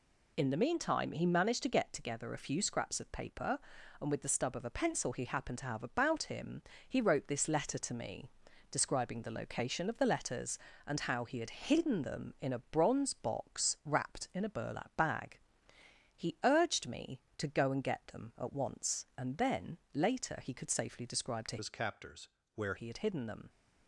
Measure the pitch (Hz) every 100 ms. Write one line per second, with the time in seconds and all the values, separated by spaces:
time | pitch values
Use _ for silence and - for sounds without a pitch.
0 | _ _ _ - 139 139 285 339 - 123
1 | 131 147 175 175 202 247 269 156 - -
2 | - 113 117 120 - 139 - - 113 -
3 | - - 117 - - 277 - - - -
4 | 147 143 - - 135 123 120 - 330 320
5 | 131 123 123 139 - 123 135 113 123 -
6 | 294 320 - 117 - 131 - - - 262
7 | 208 147 - 143 - 156 - 139 - 120
8 | 117 90 131 - - - - - - 139
9 | 120 113 113 113 113 - 120 - 180 226
10 | 262 147 - 123 120 - - - - 143
11 | - 123 120 123 113 - - 311 330 202
12 | 127 - 123 - 139 120 - 156 180 277
13 | 277 - 117 113 - - - - 147 143
14 | - - - 185 208 120 117 110 - -
15 | 156 113 - - _ _ - - - -
16 | _ _ 170 - - 320 339 - - -
17 | - 131 _ - 147 156 135 135 127 -
18 | - - 113 - 127 139 120 - - -
19 | - - 127 143 262 156 92 165 _ 135
20 | 190 254 - - - 127 156 - 117 -
21 | 120 117 - 113 113 110 104 - 110 -
22 | - - - _ _ - 101 95 117 117
23 | 214 180 113 101 - _ _ _